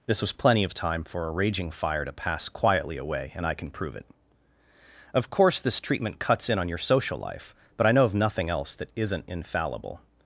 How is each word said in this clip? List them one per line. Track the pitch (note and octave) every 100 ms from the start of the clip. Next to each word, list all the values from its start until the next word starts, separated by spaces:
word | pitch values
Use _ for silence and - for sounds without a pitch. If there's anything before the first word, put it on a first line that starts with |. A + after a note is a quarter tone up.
| -
This | A2
was | G2+
plenty | - C#3 A2
of | F#2+
time | - E2+ E2
for | D#2+ F2 D#2+
a |
raging | E2 G2+ F#2+ E2+
fire | - D#2+ D#2
to | C#2+
pass | - - E2 -
quietly | - A2 F#2 C#2+ C#2+
away, | C#2+ C#2+ C2+
and | E2+
I | E2
can | D2+ D#2
prove | - D#2
it. | G1+ - _ _ _ _ _ _ _ - - -
Of | C3 -
course | - F#3 -
this | C3 -
treatment | - C#3+ G#2+ -
cuts | - A#2 -
in | G#2
on | F2
your | E2+
social | - C3 - C2+
life, | G1+ G1+ - _ _ -
but |
I | G#2+
know | B2+
of | A#2+
nothing | G2+ G#2+ - E2+
else | D#2+ C#2+
that | - F2
isn't | - G#2+ F2+ -
infallible. | F2+ D#2 F2+ D#2 A#1 G1+ - _ _